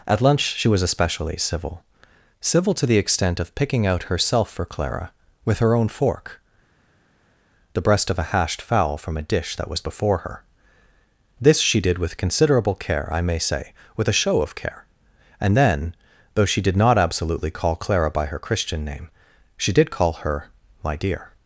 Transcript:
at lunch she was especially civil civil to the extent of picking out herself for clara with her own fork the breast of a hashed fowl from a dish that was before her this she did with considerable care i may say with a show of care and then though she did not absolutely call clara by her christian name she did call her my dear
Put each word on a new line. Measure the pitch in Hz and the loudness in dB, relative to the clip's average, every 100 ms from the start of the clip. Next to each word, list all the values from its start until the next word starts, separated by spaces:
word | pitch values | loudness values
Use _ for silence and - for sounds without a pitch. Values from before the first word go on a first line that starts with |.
| - | -2
at | 104 | 2
lunch | 131 143 - - | 4 4 0 0
she | 117 | 2
was | 101 | 2
especially | 90 - 85 - 78 80 | 2 0 -2 -2 -6 -4
civil | - 80 76 82 _ _ _ _ _ _ | -4 -4 -6 -10 _ _ _ _ _ _
civil | - 165 190 | 0 2 2
to | 165 | 0
the | 123 107 | 4 2
extent | 95 - 92 87 | 2 0 0 0
of | 85 | -4
picking | - 143 127 | -4 -2 0
out | 101 87 | 2 0
herself | - 87 - 120 104 | -2 -2 2 2 0
for | - | -4
clara | 87 - 69 - 85 _ _ _ | -8 -6 -6 -6 -10 _ _ _
with | - 101 | -2 2
her | 113 | 4
own | 117 110 | 4 2
fork | - 131 80 - - _ _ _ _ _ _ _ _ _ _ _ _ _ | 0 -2 -2 -12 -20 _ _ _ _ _ _ _ _ _ _ _ _ _
the | - | -2
breast | 92 104 - | 2 2 2
of | 90 | -2
a | 78 | 0
hashed | 98 82 - | 0 0 -4
fowl | - 113 76 73 | -2 0 0 -2
from | - 78 | -6 -8
a | 76 | -2
dish | 95 - - | -2 -2 -8
that | - | -6
was | 82 | -6
before | 78 - 104 92 | -8 -2 0 0
her | - - _ _ _ _ _ _ _ _ _ _ | -2 -14 _ _ _ _ _ _ _ _ _ _
this | 135 156 | 4 4
she | - 110 | 2 2
did | 90 87 | 2 0
with | 85 - | -4 -2
considerable | 92 - 156 131 104 | -2 2 4 4 2
care | 92 - 76 - | -4 -2 -4 -2
i | 82 | -2
may | 87 82 | -2 -2
say | - 69 - - - - | -2 -4 -6 -18 -14 -4
with | 110 | 0
a | 104 | 0
show | 196 160 | 2 0
of | 73 | 0
care | - - - _ _ _ _ _ _ | -4 -10 -10 _ _ _ _ _ _
and | 98 110 | 2 4
then | 135 73 82 - _ _ _ | 4 2 -4 -10 _ _ _
though | - | 0
she | 101 - | 2 2
did | 98 92 | 2 4
not | 113 113 | 4 4
absolutely | 85 - 80 82 80 | 2 -2 -4 -4 -4
call | - 85 | -2 -2
clara | 80 - 95 78 | -2 -2 0 0
by | 76 71 | -2 -4
her | 71 | -8
christian | - 113 - 82 | -4 -4 -2 -6
name | 76 71 80 _ _ _ _ - | -6 -10 -16 _ _ _ _ -6
she | - | 2
did | 95 156 | 2 2
call | - 85 | 2 0
her | 80 78 73 - _ _ _ | 0 -4 -4 -8 _ _ _
my | 82 | -6
dear | 73 98 85 - _ | -4 -4 -4 -8 _